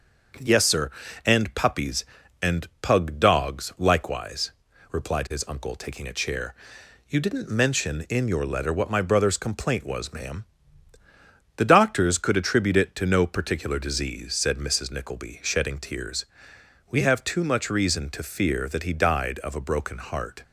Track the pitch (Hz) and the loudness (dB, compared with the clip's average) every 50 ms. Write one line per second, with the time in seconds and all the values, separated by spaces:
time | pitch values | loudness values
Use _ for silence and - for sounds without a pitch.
0 | _ _ _ _ _ _ - - 131 120 113 113 - - - 80 73 71 - - | _ _ _ _ _ _ -18 -8 4 4 6 6 6 4 2 0 0 -4 -8 -14
1 | - - - - _ 110 113 113 107 - - - - 123 - - 71 69 64 - | -16 -16 -16 -2 _ 4 4 4 4 0 -2 0 0 0 0 0 -4 -4 -4 -6
2 | - - - - _ _ _ _ - 90 87 85 82 - _ _ - - 117 95 | -8 -8 -20 -20 _ _ _ _ 0 0 0 0 -2 -6 _ _ 2 4 4 4
3 | 85 78 76 73 104 104 90 73 69 71 69 67 - - - - 90 90 87 82 | 4 0 0 4 6 6 6 6 2 -2 -8 -8 -12 -12 -8 0 4 4 4 4
4 | - - 69 62 55 50 - - - - _ _ _ _ _ _ - _ - 80 | 2 -4 -8 -8 -8 -10 -6 -8 -8 -8 _ _ _ _ _ _ -14 _ -6 -6
5 | - - 80 76 73 - 76 76 - - 76 69 - 64 62 - - - 67 - | -4 -2 -4 -4 -2 -4 -6 -6 -6 -6 -8 -8 -6 -8 -8 -8 -10 -12 -10 -10
6 | 71 64 60 - - - 67 64 62 60 - - - - - - - - - _ | -12 -8 -6 -4 -4 -4 -4 -4 -6 -8 -10 -16 -20 -20 -20 -20 -20 -20 -20 _
7 | _ _ - 147 147 202 277 269 226 - 107 113 127 135 135 - - 78 73 76 | _ _ -2 0 0 0 -4 -4 -6 -2 2 2 2 2 2 0 -2 -2 -4 -4
8 | 78 _ 117 123 127 113 90 73 71 67 65 65 69 78 80 92 117 - 107 104 | -4 _ -2 0 0 2 0 0 0 -2 -2 -2 -2 0 0 0 0 0 0 -2
9 | 98 90 107 104 101 101 92 - - 117 101 - - - 127 98 - 69 65 62 | 2 4 4 6 6 4 2 0 -4 -6 -6 -2 -2 -2 -2 -2 -2 -6 -6 -6
10 | 60 - - 82 69 65 71 101 110 _ _ _ _ _ - - _ - - _ | -6 -8 -10 -10 -10 -8 -10 -10 -12 _ _ _ _ _ -20 -20 _ -20 -20 _
11 | _ _ _ _ - - _ _ _ _ _ - 113 110 165 196 220 214 - - | _ _ _ _ -20 -20 _ _ _ _ _ -2 6 8 8 8 8 6 2 2
12 | 92 87 87 - - - 104 95 90 - - 120 98 98 92 95 95 - _ - | 2 2 2 2 0 0 0 2 0 2 0 2 2 4 4 4 2 2 _ -4
13 | 98 90 95 92 90 85 - 101 80 - 90 80 - 73 71 71 69 69 69 71 | 0 2 4 4 4 2 0 -6 -4 -2 -6 -4 -2 -4 -4 -4 -4 -4 -4 -4
14 | 69 67 58 58 58 60 - - - 73 67 65 71 71 - - 67 69 71 67 | -4 -4 -6 -10 -10 -6 -4 -2 -2 -2 -2 -2 -2 -2 -2 -2 -2 -6 -8 -10
15 | 65 - 64 64 60 60 - - - - - 80 76 73 69 69 - - 69 62 | -8 -10 -12 -12 -12 -14 -16 -8 -6 -2 0 0 0 -2 -4 -8 -10 -10 -8 -8
16 | 60 53 - - - _ _ - - - - - - _ _ _ _ _ - 143 | -8 -6 -8 -8 -10 _ _ -20 -20 -20 -20 -20 -20 _ _ _ _ _ -2 2
17 | 139 139 131 - _ - - 175 175 151 127 113 - - 104 104 98 87 - 82 | 4 4 2 2 _ -4 -2 -2 0 2 0 0 0 0 0 2 2 2 0 -2
18 | 71 71 - - - - - - 98 78 67 62 65 67 - 78 - 90 80 78 | -4 -6 -8 -10 -10 -10 -2 0 0 0 2 0 -2 -4 -4 -4 -2 -4 2 4
19 | 87 85 80 69 64 65 67 - - 73 73 78 67 - 78 73 - - - 62 | 4 4 4 2 -2 -4 -6 -6 -8 -8 -8 -6 -4 -2 -2 -2 -2 -6 -10 -10
20 | - - - 71 58 53 - - - _ | -10 -8 -6 -6 -6 -8 -12 -18 -20 _